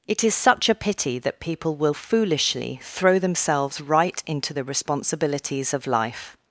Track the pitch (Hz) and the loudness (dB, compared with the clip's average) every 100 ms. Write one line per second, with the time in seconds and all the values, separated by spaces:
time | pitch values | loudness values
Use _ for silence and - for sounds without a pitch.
0 | - 214 226 - 262 - - 214 208 196 | -4 0 2 4 4 4 2 0 0 -2
1 | 139 123 - - 165 160 160 147 151 147 | -2 -2 -4 -6 -8 -4 -4 0 0 0
2 | - 226 208 147 - 123 120 127 - - | 0 2 2 2 0 -2 -6 -8 -12 2
3 | 185 185 185 170 - 147 139 - 143 156 | 4 4 2 0 2 2 0 -4 2 2
4 | 180 - - 151 - 143 131 139 - 143 | 2 -2 -6 -4 -4 -6 -4 -4 -2 -2
5 | - 156 151 143 - 135 131 139 131 120 | -2 -2 0 -2 -4 -4 -2 -4 0 0
6 | 113 - - - _ | 0 -6 -16 -20 _